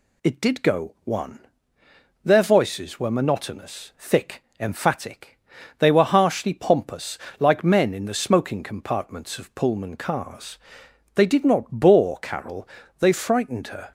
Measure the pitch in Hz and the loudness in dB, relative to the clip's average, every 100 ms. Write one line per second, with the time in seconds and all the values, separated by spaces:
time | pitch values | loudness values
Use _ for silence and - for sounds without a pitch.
0 | _ _ 160 127 233 262 - 90 80 _ | _ _ -4 0 -4 0 -2 -2 -8 _
1 | - 107 69 - _ _ _ _ _ _ | -6 -6 -6 -14 _ _ _ _ _ _
2 | _ _ 165 214 202 208 123 - 85 - | _ _ 4 4 6 4 2 -6 -12 -8
3 | 120 120 139 139 - 104 101 - - _ | -4 -2 0 -2 -4 -14 -16 -20 -20 _
4 | - - - - _ _ 113 101 170 - | 0 0 0 -20 _ _ -8 0 -2 -2
5 | - - - _ _ - - _ 156 156 | -12 -16 -20 _ _ -20 -20 _ 4 4
6 | 151 196 190 - 202 - - 156 - 87 | 4 4 2 -2 -8 -6 2 0 0 -14
7 | - - - - 143 156 165 196 123 95 | -14 -14 -18 0 2 2 2 2 2 -4
8 | 101 101 - 185 - 101 90 101 - 113 | -6 -6 2 2 2 -10 -8 -12 -4 -6
9 | - 87 82 - - - 131 107 95 82 | -6 -14 -14 -14 -14 -2 -2 -2 -8 -8
10 | - 147 82 - - - _ - - _ | -6 -6 -8 -14 -18 -20 _ -20 -20 _
11 | _ - 196 285 277 190 - 117 165 196 | _ 0 2 4 2 0 -2 4 6 8
12 | 90 - - 71 - 92 - - - _ | 4 -6 -8 -10 -8 -14 -14 -20 -20 _
13 | 185 180 - 240 - 117 - 101 - | 0 0 0 -2 -2 -8 -10 -16 -16